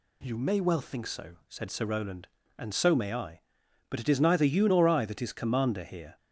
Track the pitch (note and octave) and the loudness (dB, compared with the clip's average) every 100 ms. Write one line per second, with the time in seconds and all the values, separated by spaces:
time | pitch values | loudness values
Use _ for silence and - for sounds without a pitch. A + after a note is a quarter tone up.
0 | _ _ B2+ A2+ C#3 G3+ F3 E3 - B2+ | _ _ -6 -2 0 2 2 0 -2 -8
1 | A2 - D#2+ F2 _ - G#2+ - G#2+ G#2+ | -6 -10 -12 -18 _ -10 -8 -4 -2 -2
2 | G2+ F#2 - _ _ - A2 - F3 D3 | -4 -8 -12 _ _ -12 -6 2 4 4
3 | G2+ A#2 F2 E2 _ _ _ _ _ A2 | 2 -4 -6 -12 _ _ _ _ _ -4
4 | A#2 C3 D#3+ F3 C#3+ E3 G#3+ F3+ E3+ D#3+ | 0 4 4 4 2 4 4 6 4 4
5 | G#2+ G#2+ A#2 - A#2 B2+ C3 G2+ E2+ F2 | -2 -4 -6 -4 -2 2 0 -2 -6 -12
6 | D#2 - _ | -12 -18 _